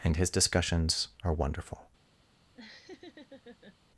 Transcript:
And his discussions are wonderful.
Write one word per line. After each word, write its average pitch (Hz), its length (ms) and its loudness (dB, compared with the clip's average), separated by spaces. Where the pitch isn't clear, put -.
And 82 140 4
his 90 120 2
discussions - 800 2
are 85 80 2
wonderful. 78 560 -4